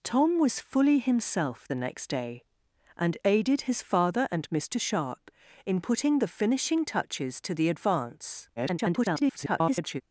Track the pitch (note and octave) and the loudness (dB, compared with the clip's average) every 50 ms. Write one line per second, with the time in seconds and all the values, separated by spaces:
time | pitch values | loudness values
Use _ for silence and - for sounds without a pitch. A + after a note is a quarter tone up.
0 | - - - B3+ D4+ E4 F4 E4+ D#4 B3 - - - _ - C4 C#4 C#4+ D4 C#4 | -6 0 2 2 4 4 4 4 2 2 0 -2 -12 _ 2 4 4 6 4 4
1 | - C4 B3 A#3 - - - G3 D#3 C3 A#2+ - - - C#3 B2 B2+ B2+ - - | 4 2 0 0 0 -2 -2 -2 -2 -2 -4 -8 -6 -6 -4 -2 -2 -4 -6 -8
2 | - - D3+ C3 B2 A#2+ A#2+ A#2+ _ _ _ _ _ _ _ _ _ _ - - | -8 -4 -4 -4 -4 -6 -8 -12 _ _ _ _ _ _ _ _ _ _ -4 -2
3 | E3+ E3+ D#3+ - - G3 G3+ G#3+ G#3 B3 C#4 C#4 - - A#3+ - - - - F3+ | 0 0 0 2 2 4 4 4 4 2 0 0 0 -4 -4 -4 -2 0 2 2
4 | F3 F3 F3 A#3+ C4+ - - E3 D3 - E3 D#3 - - - A#3+ - - - F3+ | 2 2 2 0 -2 0 -2 -4 -4 -2 -4 -4 -4 -2 -6 -4 -4 -2 -2 -2
5 | D3 C3 - _ _ - _ _ - - - - _ - F#3 F#3 - - A#3+ - | -2 -4 -8 _ _ -20 _ _ -20 -20 -20 -12 _ -2 -2 -2 0 -2 -2 0
6 | - D4 D4 C#4+ A#3+ F3+ - - G#3+ G#3+ C4 C4 - - D#4+ E4 D#4 - - F#3+ | 2 2 2 2 0 -2 -2 -2 0 0 0 0 0 0 0 0 0 0 -2 -4
7 | - _ - - C#3+ C3 B2+ - - - F3+ D3+ D#3+ E3 E3 - - G#3+ F#3 D3 | -4 _ -6 -6 -6 -6 -6 -8 -8 -6 -2 0 0 0 0 0 0 0 0 0
8 | B2 A#2 A2 _ - - - - - _ _ A#2 B2 - F3+ E3 A#3 F3 F3 B3 | -2 -4 -10 _ -16 -16 -16 -16 -18 _ _ -4 -2 -2 -2 0 0 0 0 0
9 | A#3+ G3 D#3+ - C#4+ C4+ - - - - A3+ - D#3+ E3 C4 F3 D#3+ - - C3+ | 0 0 0 0 0 -2 -2 -4 -4 -2 0 0 2 0 0 -2 -4 -4 -8 -8
10 | _ _ | _ _